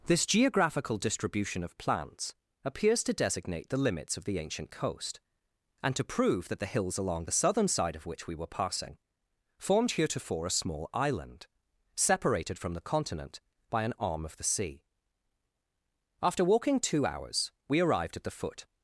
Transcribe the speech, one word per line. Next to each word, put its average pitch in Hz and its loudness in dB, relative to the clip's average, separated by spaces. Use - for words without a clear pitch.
This 170 4
geographical 180 4
distribution 101 -2
of - -8
plants - -4
appears 214 2
to 247 0
designate 92 -2
the 135 0
limits 95 0
of 87 -12
the 98 0
ancient 78 -6
coast, - -6
and 135 0
to - -2
prove 175 2
that - -6
the 98 -4
hills 92 -2
along 87 -2
the 80 -6
southern 196 2
side 85 0
of 78 -12
which 82 -8
we 85 -6
were 80 -6
passing, - -4
formed 226 2
heretofore 90 -2
a - 0
small 80 -6
island, 95 -4
separated 117 2
from 87 -4
the 85 -6
continent 85 -4
by 110 2
an 117 -2
arm 82 -2
of 78 -10
the - -10
sea. 78 -2
After 180 2
walking 233 4
two 143 2
hours, 69 -4
we 143 4
arrived 110 4
at - -8
the 101 -4
foot - -8